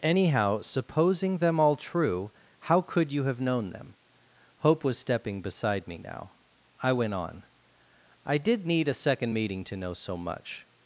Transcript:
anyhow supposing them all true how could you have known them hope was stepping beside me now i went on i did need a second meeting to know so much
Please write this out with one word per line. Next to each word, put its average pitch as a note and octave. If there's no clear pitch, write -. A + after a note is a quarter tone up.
anyhow C#3+
supposing F3+
them E3
all D3+
true G#2+
how F3
could E3
you C#3
have B2+
known B2
them G2+
hope D#3
was B2+
stepping G#2+
beside G2
me E2+
now F2+
i C3
went A2+
on E2+
i D3
did G3+
need E3
a C3+
second B2
meeting G2+
to G2+
know F#2
so F2+
much -